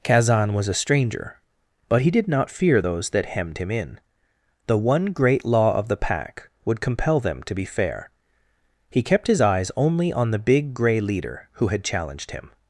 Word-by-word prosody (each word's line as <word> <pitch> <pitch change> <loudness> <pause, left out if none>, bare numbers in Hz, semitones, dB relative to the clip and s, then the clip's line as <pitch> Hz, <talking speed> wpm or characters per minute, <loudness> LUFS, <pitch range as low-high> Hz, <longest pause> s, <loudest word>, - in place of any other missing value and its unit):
Kazan 115 -3 +4
was 100 0 -1
a 95 - -1
stranger, 130 +2 0 0.5
but 115 +1 +4
he 170 - +4
did 225 0 +2
not 135 -4 0
fear 175 - +3
those 90 -2 -3
that - - 0
hemmed 85 -4 -6
him 90 +3 -6
in. 115 -1 -6 0.7
The 115 -2 +2
one 135 - +2
great 135 -9 +2
law 115 -1 +3
of 105 +2 -2
the - - 0
pack - - -6
would 115 -1 -2
compel 145 +5 0
them - - -5
to 105 - -7
be 95 -1 -5
fair. - - -4 0.8
He 125 - +1
kept 195 - +1
his 225 -3 +4
eyes 95 -3 +2
only 170 +5 +1
on 120 -1 0
the 110 - -1
big 130 +5 +2
gray 115 -2 +2
leader 100 -3 -5
who - - 0
had - - -3
challenged 70 0 -5
him. - - -12
115 Hz, 195 wpm, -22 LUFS, 105-145 Hz, 0.8 s, Kazan